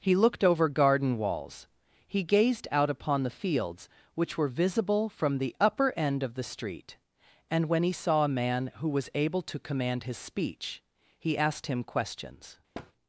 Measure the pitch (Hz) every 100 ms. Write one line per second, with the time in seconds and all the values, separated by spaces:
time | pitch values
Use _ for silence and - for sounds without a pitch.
0 | 196 185 226 - 190 165 160 143 139 139
1 | 135 117 101 82 71 - - _ _ _
2 | _ 202 165 202 240 240 - 147 143 135
3 | - 139 131 - 190 143 90 87 - _
4 | _ - 165 - 143 123 180 226 190 208
5 | 220 - 147 139 131 - 214 - 269 -
6 | 147 139 127 123 123 - 110 85 - -
7 | _ _ _ _ _ 165 160 165 175 180
8 | - 156 147 127 123 123 131 - 156 139
9 | - 143 151 180 - 135 - 139 123 123
10 | 123 120 - - 135 - - - _ _
11 | _ _ 160 147 151 - - 123 120 131
12 | 113 - 65 67 - - _ - - _